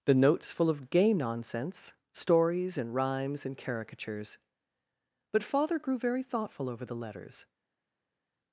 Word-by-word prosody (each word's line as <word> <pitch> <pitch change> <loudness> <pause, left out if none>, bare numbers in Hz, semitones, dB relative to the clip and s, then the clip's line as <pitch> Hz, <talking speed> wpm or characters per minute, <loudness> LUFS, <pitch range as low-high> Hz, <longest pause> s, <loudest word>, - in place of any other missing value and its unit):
The 140 - +7
notes 135 +5 +5
full 170 -1 +2
of 145 -5 -2
gay 195 +8 +6
nonsense, 120 - -4 0.2
stories 175 +2 +3
and 115 0 -4
rhymes 135 +2 -1
and 135 0 -6
caricatures; 110 -3 -7 0.9
but 215 -1 +3
father 300 +8 +1
grew 265 -4 -2
very 245 +2 0
thoughtful 215 - -4
over 125 0 -7
the 120 - -8
letters. 115 -3 -10
145 Hz, 135 wpm, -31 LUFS, 125-205 Hz, 0.9 s, The